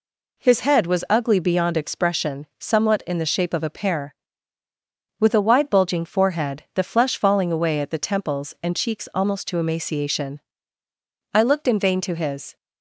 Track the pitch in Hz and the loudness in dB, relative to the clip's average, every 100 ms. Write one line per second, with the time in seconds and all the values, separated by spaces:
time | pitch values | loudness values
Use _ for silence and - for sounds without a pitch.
0 | _ _ _ _ 254 240 277 277 170 180 | _ _ _ _ 2 4 4 2 2 -2
1 | - 226 233 196 170 175 170 165 156 - | 2 0 2 2 2 2 0 -2 -4 -2
2 | 175 170 151 139 151 _ - 214 220 214 | -2 0 -4 -6 -12 _ -2 2 2 0
3 | - 175 160 - 180 160 156 - 202 160 | -2 -2 -2 -2 -2 -2 -4 -4 -4 -2
4 | 139 _ _ _ _ _ _ _ _ _ | -6 _ _ _ _ _ _ _ _ _
5 | _ _ 214 214 202 254 294 196 185 170 | _ _ 2 4 4 2 4 2 2 -2
6 | 165 - 190 165 143 139 _ - 175 233 | -2 0 0 0 -4 -6 _ -4 0 0
7 | 254 - 196 202 175 160 165 151 143 151 | 0 2 2 2 0 0 0 0 -2 -4
8 | - 202 170 139 143 - 175 175 - 220 | -2 -2 -2 -4 -6 -6 -4 -2 -4 -4
9 | - - 202 196 - 175 160 160 - 147 | -4 -2 -2 -2 -4 -2 0 -2 -2 -2
10 | 143 - 139 143 _ _ _ _ _ _ | -2 -4 -6 -8 _ _ _ _ _ _
11 | _ _ _ 214 240 294 262 214 190 185 | _ _ _ -4 -2 0 0 0 0 -2
12 | 185 165 151 139 - _ _ _ | -4 -6 -6 -6 -14 _ _ _